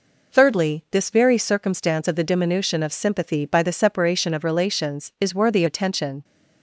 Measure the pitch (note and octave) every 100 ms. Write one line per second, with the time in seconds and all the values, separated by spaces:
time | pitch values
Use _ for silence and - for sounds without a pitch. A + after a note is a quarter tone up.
0 | _ _ _ - C#4 G#3 D#3 D3+ _ G3
1 | F#3+ A3 B3 A#3 - G3+ G3 F#3 E3+ D#3+
2 | D#3 E3 D#3+ F3+ F3 F3+ G3 E3+ D#3 -
3 | G3+ G3+ E3+ D3+ D3 E3+ E3+ E3+ G#3 -
4 | E3+ F3+ E3+ D#3 E3 E3 F#3+ - D3+ C#3+
5 | - _ G3 F#3 A3+ G#3 E3 - F#3+ -
6 | C#3+ C#3 - _ _ _